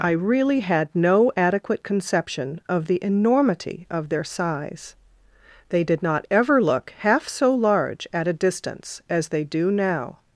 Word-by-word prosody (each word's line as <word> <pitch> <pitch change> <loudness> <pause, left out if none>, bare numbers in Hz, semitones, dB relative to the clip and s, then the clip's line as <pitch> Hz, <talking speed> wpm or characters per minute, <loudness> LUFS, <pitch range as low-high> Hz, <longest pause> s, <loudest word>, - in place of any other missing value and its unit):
I 175 - +2
really 260 +11 +2
had 160 -6 0
no 190 +8 +5
adequate 195 +4 0
conception 170 -7 -3
of 175 -3 -2
the 180 - +2
enormity 205 - +1
of 165 -3 -5
their 160 -1 -2
size. 165 0 -6 0.7
They 175 -2 +1
did 165 -1 0
not 155 -4 -1
ever 245 +7 +5
look 130 - 0
half 220 +9 +2
so 260 -2 +2
large 215 -6 +1
at 170 0 -3
a 180 - +1
distance 175 +1 -4
as 165 -2 0
they 155 -2 -2
do 160 +4 -1
now.'" 195 -4 -1
180 Hz, 155 wpm, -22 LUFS, 165-210 Hz, 0.7 s, no